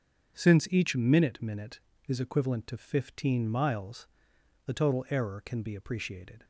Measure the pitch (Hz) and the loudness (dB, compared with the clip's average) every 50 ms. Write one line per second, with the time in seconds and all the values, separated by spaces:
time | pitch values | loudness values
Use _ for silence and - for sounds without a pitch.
0 | _ _ _ _ _ _ _ - - 175 170 156 - - 185 185 170 - - 127 | _ _ _ _ _ _ _ 2 6 8 8 8 6 4 2 2 2 2 0 0
1 | 113 120 143 170 170 123 104 - 123 110 104 104 104 110 - - _ _ _ _ | 4 6 6 6 6 2 -2 -6 -6 -6 -6 -8 -10 -14 -16 -20 _ _ _ _
2 | _ - 131 120 127 - - 147 131 131 127 113 - - 127 - - - - 139 | _ -6 -4 -4 -4 -2 -2 -2 0 0 -4 -4 -6 -8 -12 -14 -10 -4 -4 -4
3 | 120 - _ - - 139 127 120 117 110 110 123 147 147 117 104 95 95 117 - | -4 -4 _ -4 -2 0 0 0 0 0 0 0 0 -2 -2 -4 -8 -12 -14 -16
4 | - _ _ _ _ _ _ _ _ _ _ _ _ - 127 - 156 147 131 127 | -18 _ _ _ _ _ _ _ _ _ _ _ _ -8 -2 0 0 2 2 0
5 | 127 - 147 135 120 101 98 101 _ - 123 117 104 110 104 98 _ - 123 107 | -2 -2 -2 -2 -2 -4 -6 -10 _ -8 -8 -6 -6 -6 -10 -10 _ -8 -6 -6
6 | - - 98 90 90 - - 110 - | -6 -8 -10 -12 -14 -18 -20 -20 -20